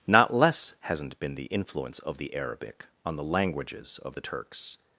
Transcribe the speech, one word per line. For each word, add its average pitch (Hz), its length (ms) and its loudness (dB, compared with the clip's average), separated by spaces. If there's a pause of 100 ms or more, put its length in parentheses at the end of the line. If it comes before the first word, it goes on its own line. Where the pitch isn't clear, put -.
Not 110 260 8
less 151 480 4
hasn't 73 380 -4
been 69 160 -4
the 67 100 -8
influence 71 540 -4
of 73 180 -6
the 69 180 -8
Arabic 62 520 -8 (180)
on 80 120 -2
the 73 80 -4
languages 85 800 -2
of 67 140 -10
the - 80 -10
Turks. - 580 -10 (220)